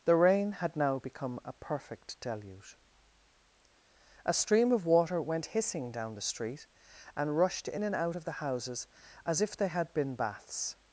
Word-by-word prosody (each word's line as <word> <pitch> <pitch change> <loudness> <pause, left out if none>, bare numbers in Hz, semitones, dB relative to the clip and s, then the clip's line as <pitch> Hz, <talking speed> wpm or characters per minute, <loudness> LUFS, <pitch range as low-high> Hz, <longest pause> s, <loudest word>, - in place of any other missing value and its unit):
The 170 - +8
rain 195 +4 +6
had 170 -3 -3
now 140 -3 +2
become 130 -1 -7
a - - -9
perfect - - -8
deluge. 100 -5 -9 1.5
A - - +3
stream 230 +3 +5
of 230 -7 +3
water 170 +1 +5
went 160 +6 -3
hissing 225 - -1
down 110 -2 -6
the 100 - -3
street, 120 +5 -4 0.5
and 150 +1 -1
rushed 180 +2 +2
in 205 - -3
and 210 -1 -1
out 170 -1 0
of 175 -2 -8
the 165 -3 -6
houses 125 -3 -3 0.4
as 165 +2 +2
if 210 -1 0
they 200 -2 +1
had 170 -2 -2
been 140 -4 -1
baths. 110 -5 -3
160 Hz, 170 wpm, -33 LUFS, 125-180 Hz, 1.5 s, The